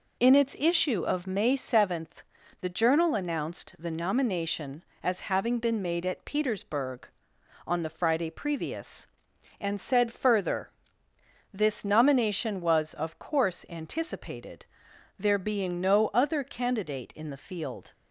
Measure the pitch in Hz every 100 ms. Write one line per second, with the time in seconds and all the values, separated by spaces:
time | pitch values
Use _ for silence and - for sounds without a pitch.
0 | _ _ 254 277 277 - 302 349 - 208
1 | - 180 180 190 226 269 - 226 196 170
2 | 160 - - _ - _ 180 - 233 294
3 | 349 233 175 165 151 175 - - 165 160
4 | 175 233 247 180 165 - 139 147 _ _
5 | 175 180 - 190 220 240 233 226 180 170
6 | 180 - - 294 277 208 - 147 131 127
7 | - _ _ _ _ - - 175 160 -
8 | 165 160 165 - 294 277 160 107 120 -
9 | - _ _ _ _ _ 196 202 - 247
10 | 240 - 262 220 170 117 - _ _ _
11 | _ _ _ _ _ 196 214 - 196 208
12 | 269 269 220 202 226 196 170 160 151 -
13 | 160 - - 294 202 - - 170 160 -
14 | 330 - - 123 95 85 - _ - -
15 | - - 202 202 185 208 185 175 190 202
16 | 220 226 277 311 254 - 247 240 160 135
17 | 113 - 156 135 - 180 147 107 - _
18 | _